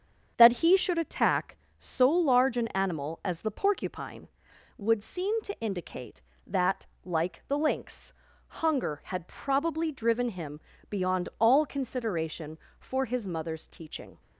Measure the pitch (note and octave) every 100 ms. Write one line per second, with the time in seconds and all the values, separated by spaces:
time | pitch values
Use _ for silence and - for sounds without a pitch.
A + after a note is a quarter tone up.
0 | _ _ _ - A#3 A#3+ E4 F#4 - E4
1 | D#4+ - G3+ D3 - - _ _ - -
2 | B3+ F4 D#4+ B3 C4 A#3+ A3+ F#3+ F#3+ D#3+
3 | C#3+ E3 G3 E3+ G#3+ - G4+ G4 - -
4 | C3+ A#2 D#3+ _ _ - _ - G3+ A3
5 | - - F#4+ A4 - - A3+ F3+ - C3+
6 | B2 - _ _ - F#3 F3+ - - _
7 | F#3 E3 F3+ - _ C#4+ D4+ D#3 - -
8 | - _ _ _ _ - D#4+ D4 F3 D3
9 | - F#3 E3 - - C4+ D#4+ D#4 D#4+ C4+
10 | A3+ A3+ B3 F3+ D3+ D3+ _ - - G3+
11 | F3+ F#3 F3 _ A3+ C#4 D#4 C#4 B3+ B3+
12 | A3+ E3+ D#3+ - D3+ D#3+ - _ - C4
13 | A#3 B3 G3+ E3 D#3+ D#3+ - - D#3 -
14 | G#2 F2+ _